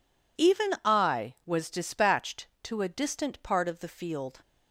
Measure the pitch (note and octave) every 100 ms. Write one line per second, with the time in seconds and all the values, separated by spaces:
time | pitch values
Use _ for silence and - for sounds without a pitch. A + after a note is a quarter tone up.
0 | _ _ _ - E4+ G4 G#4 - G#3+ G#3+
1 | F3 B2 A2 - - E3 D#3+ F3+ E3 -
2 | G3+ C#3+ - - - _ - A3 F#3+ F3
3 | C#4+ - C#4+ - - F#3+ F3 E3 E3+ -
4 | F3 D3+ C3 - _ _ _